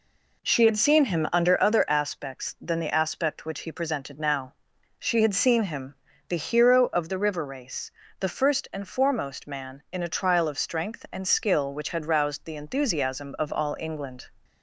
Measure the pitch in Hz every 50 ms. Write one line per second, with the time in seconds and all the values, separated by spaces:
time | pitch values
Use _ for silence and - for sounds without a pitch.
0 | _ _ _ _ _ _ _ _ _ - - - 233 220 214 208 - 285 302 311
1 | 285 226 185 160 156 - - 175 170 175 180 - 175 214 214 220 - - 151 147
2 | 147 - - _ 151 139 131 - - - - _ 160 - 165 165 165 - - 160
3 | 160 156 - _ 170 156 - - - 160 160 - - 165 151 - 170 151 156 143
4 | 135 - 156 160 156 151 147 139 131 127 _ _ _ _ _ _ _ _ _ _
5 | - - - 233 214 214 190 - - 262 240 233 214 175 156 139 131 135 - _
6 | _ _ _ _ _ _ 175 160 - - - 233 240 247 254 254 254 - - 175
7 | 160 165 190 185 202 208 190 175 151 135 135 131 123 123 - - - - _ _
8 | - - - _ - 180 - - 262 285 277 - - - - 196 202 - - 254
9 | 262 277 277 196 143 139 135 - - 147 143 135 131 131 131 143 _ _ - 180
10 | 175 175 - - - 185 180 175 165 156 143 - - - - 160 170 208 233 -
11 | - - - 190 190 - - - - 214 185 151 139 139 139 147 147 - - 165
12 | 151 156 160 151 147 147 143 - _ 165 156 147 147 - - 277 294 226 185 147
13 | 131 131 131 - 143 139 131 - 156 147 - - 151 147 - - 156 160 160 147
14 | 143 131 127 127 - - - - _ _ _ _